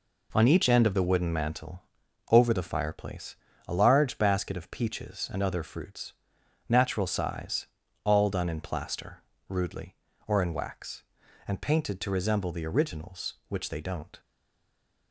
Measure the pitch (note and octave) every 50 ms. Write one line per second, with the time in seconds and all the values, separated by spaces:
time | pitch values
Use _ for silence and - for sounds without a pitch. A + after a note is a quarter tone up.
0 | _ _ _ _ _ _ - A2+ A2 B2 D#3+ F#3 - - A#2+ B2 A2+ G#2 F#2+ G2
1 | F2+ F2+ F#2 F2+ F2 E2+ E2 D#2+ D2+ D2+ D#2 - D#2 D#2 E2+ F2+ _ _ _ _
2 | _ _ _ _ _ _ A2+ A#2+ B2 A#2 A2 G2 F2 - - D#2 D2+ D2+ D#2 -
3 | - E2 D#2+ E2+ - - - _ _ _ _ _ _ - F2 F#2 G#2 A#2 C3 C#3+
4 | D3+ - - _ G#2+ G2+ G2 F#2+ - - F#2 F2 - _ - - A#2+ A2 - -
5 | - - - - - - - G2 G2 F#2+ F2 F2 D#2+ - - E2 - G2 - -
6 | - - _ _ _ _ _ _ _ _ _ _ _ - A#2 B2 B2+ - - A2
7 | G2 F2+ - - E2 E2 F2 - - - - - - _ _ _ _ _ _ _
8 | _ G#2+ G#2 G#2 G#2 G2+ F#2+ F2+ F2 F2 E2 D#2 - - - D2 C#2+ - - -
9 | - - E2+ - _ _ _ _ _ _ G2 F#2 F2+ E2+ E2 E2 E2 F2+ _ _
10 | _ _ _ _ _ - G#2+ G2+ F2+ F2 D#2+ D2 - - - _ - - - -
11 | _ _ _ _ _ _ _ - - - G2 - - - D3+ D#3+ - - G2 F2+
12 | - G2+ G2 F#2+ F2+ G#2+ G#2+ G#2 F#2+ F2+ D#2+ E2+ D#2+ D#2+ F2 C3 D#3 D3+ E2+ D#2
13 | - - - - - - - _ _ _ G2+ F#2+ - - E2 D#2 D#2 F2+ F#2 D#2+
14 | D2 - - - _ _ _ _ _ _ _ _ _ _ _ _ _ _ _ _
15 | _ _